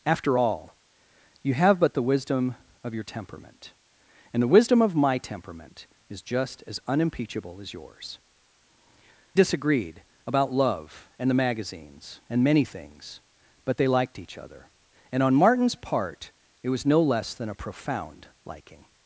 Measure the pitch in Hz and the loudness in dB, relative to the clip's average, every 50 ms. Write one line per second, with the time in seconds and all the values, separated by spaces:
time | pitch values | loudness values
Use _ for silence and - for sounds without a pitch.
0 | _ 151 160 - - 147 127 123 123 113 98 78 76 - _ _ _ _ _ _ | _ 0 0 0 0 0 2 2 2 0 -2 -4 -8 -18 _ _ _ _ _ _
1 | _ _ _ _ _ _ _ _ - 139 127 127 175 196 202 170 175 143 - 143 | _ _ _ _ _ _ _ _ -4 -2 0 4 4 4 6 6 4 2 2 0
2 | 120 127 135 139 - - 139 131 127 127 120 - - _ _ _ - 123 110 110 | 0 2 0 0 0 -2 -2 0 0 -2 -4 -8 -18 _ _ _ -10 -8 -8 -8
3 | 104 - - 113 98 - - - - - - _ - - _ _ _ _ _ _ | -10 -8 -8 -10 -10 -10 -14 -18 -18 -20 -20 _ -20 -20 _ _ _ _ _ _
4 | _ _ _ - _ - - 120 120 120 151 214 240 - 254 233 226 208 165 156 | _ _ _ -20 _ -4 -2 0 2 8 8 6 8 8 4 4 4 2 2 2
5 | 143 135 131 127 - - 110 92 - - 85 82 78 76 - - - _ _ _ | 2 2 0 -2 -6 -10 -12 -12 -12 -14 -16 -16 -16 -20 -20 -20 -20 _ _ _
6 | _ _ 104 95 _ - 120 127 131 123 - - - - 107 - _ - 135 147 | _ _ -16 -16 _ -4 -4 -4 -4 -4 -8 -18 -16 -14 -14 -10 _ -2 0 0
7 | 165 165 - - 117 - - 107 95 90 90 98 101 92 - 87 71 62 - - | 0 -2 -2 -6 -10 -8 -8 -10 -10 -10 -14 -14 -14 -14 -14 -14 -16 -16 -20 -18
8 | - - - - _ _ _ _ _ _ _ _ _ _ _ _ _ _ _ _ | -18 -18 -18 -20 _ _ _ _ _ _ _ _ _ _ _ _ _ _ _ _
9 | _ _ _ _ _ _ _ 185 185 - - 143 131 151 151 127 95 82 80 - | _ _ _ _ _ _ _ 4 4 4 2 -2 0 0 0 0 0 -6 -12 -18
10 | _ _ _ _ _ - 123 139 139 120 127 131 135 127 98 82 78 78 - - | _ _ _ _ _ -2 0 0 0 0 2 2 2 2 0 -4 -8 -16 -20 -20
11 | - _ _ - 127 131 127 131 131 123 120 110 101 - 98 82 78 76 71 - | -20 _ _ -4 -2 0 2 2 0 0 -2 -4 -8 -10 -12 -14 -16 -20 -20 -20
12 | - - - - _ _ 120 123 123 143 156 156 127 - - 90 73 71 73 76 | -20 -20 -20 -20 _ _ 0 2 4 4 4 4 2 0 -6 -16 -16 -16 -20 -20
13 | - - - - _ _ _ _ _ _ _ _ _ - 127 - 139 131 127 127 | -20 -20 -20 -20 _ _ _ _ _ _ _ _ _ -6 -2 0 0 2 2 2
14 | 127 127 _ - 87 - - - - - 71 69 - _ _ _ _ _ _ _ | 0 -2 _ -16 -16 -14 -16 -16 -16 -18 -20 -20 -20 _ _ _ _ _ _ _
15 | _ _ - 127 135 131 131 139 175 220 247 247 247 240 - _ - - 156 123 | _ _ 0 2 2 4 4 6 6 6 6 4 0 -2 -2 _ -8 -6 -4 -4
16 | 98 85 73 _ - - _ _ _ _ _ _ - 123 131 120 - 143 147 160 | -4 -6 -8 _ -20 -20 _ _ _ _ _ _ -4 -4 -4 -2 2 2 4 4
17 | 165 143 123 113 101 - - - 117 107 101 - - 107 95 - - - 135 107 | 4 2 0 -2 -2 -6 -10 -10 -8 -10 -8 -10 -12 -12 -12 -10 -8 -6 -6 -6
18 | 82 78 73 - - - _ _ _ - 80 78 _ - 80 73 - _ _ _ | -8 -10 -14 -20 -20 -20 _ _ _ -16 -16 -16 _ -20 -20 -20 -20 _ _ _
19 | _ | _